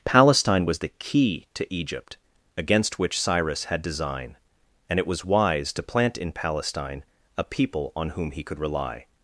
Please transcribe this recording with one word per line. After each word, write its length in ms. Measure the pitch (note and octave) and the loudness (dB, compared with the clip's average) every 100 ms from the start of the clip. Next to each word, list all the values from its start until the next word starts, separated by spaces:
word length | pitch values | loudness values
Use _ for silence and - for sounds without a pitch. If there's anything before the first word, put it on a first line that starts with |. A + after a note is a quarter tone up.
Palestine 600 | - B2+ C#3 C3+ - F#2+ | 6 8 8 6 4 2
was 140 | E2+ D#2+ | 2 0
the 100 | D#2+ | -4
key 600 | _ - C#3+ B2 D#2+ - | _ 0 2 2 0 -8
to 180 | - - | -8 -6
Egypt, 440 | F2+ D2+ C2 _ - _ _ _ - | -4 -4 -8 _ -20 _ _ _ -8
against 420 | D#2 G#2 G#2+ - | 2 4 4 0
which 220 | F2+ - | 0 0
Cyrus 460 | - F2 D#2 C#2+ - | 0 2 0 -2 -4
had 160 | E2+ | -4
design, 540 | E2 D#2 D2+ C2+ B1 - _ _ _ _ _ | -4 -4 -4 -4 -10 -16 _ _ _ _ _
and 100 | F2+ | -2
it 100 | E2 | 0
was 160 | F2+ | -4
wise 480 | F#2 G2+ G2+ D2+ C#2+ | 2 2 4 0 -4
to 80 | - | -8
plant 360 | - A#2 A#2+ - | -2 0 0 -2
in 140 | E2+ | -8
Palestine 720 | - E2 D#2 - - C#2 C#2 - _ _ - | -4 -4 -4 -4 -6 -8 -10 -14 _ _ -8
a 60 | |
people 480 | - - C3 D#2 C#2 D#2 | -6 -2 -2 0 -4 -4
on 140 | E2 | -4
whom 220 | F2+ D#2+ | -4 -6
he 120 | D2 | -6
could 160 | D#2 D2 | -10 -6
rely. 460 | D2+ D2 C2 A#1 - _ | -4 -2 -4 -8 -16 _